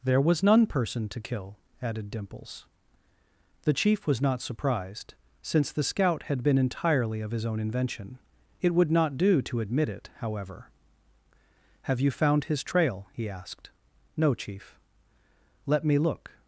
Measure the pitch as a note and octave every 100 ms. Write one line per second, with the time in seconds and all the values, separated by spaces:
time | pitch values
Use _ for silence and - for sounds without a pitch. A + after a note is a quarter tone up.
0 | B2+ C3 D3 E3+ G3+ A3 A3 C#3+ A2+ A#2+
1 | G#2+ A#2+ - A2 F#2+ G2+ _ _ A#2+ A2
2 | G2+ A2 G2 - - - - _ _ _
3 | _ _ _ _ _ _ - C#3 G#3 G#3+
4 | - A#2+ C3+ B2+ - A#2 C#3+ A2+ F#2 G#2+
5 | - - _ _ - D#3+ C#3+ - C#3 -
6 | F#3+ E3 - C3+ C3+ C3+ B2+ - E3+ C#3+
7 | A2+ A2 G#2+ A#2 A2+ A2 G#2+ B2 B2+ -
8 | G2 C3 _ _ _ _ F3+ E3+ E3 E3
9 | D#3 C3+ G3 E3 - A#2+ G#2 B2+ C#3 F#2+
10 | - - A2+ G#2+ F#2+ E2+ - _ _ _
11 | _ _ _ _ _ _ _ _ - B2+
12 | C#3 - D3+ D3 - D3 - F3+ D#3 G2
13 | G2+ - G#2+ F#2+ F2 - - _ _ _
14 | _ - D#3 B2 - G2 - - _ _
15 | _ _ _ _ _ _ - D3 D3+ C#3+
16 | D#3+ G#2 - _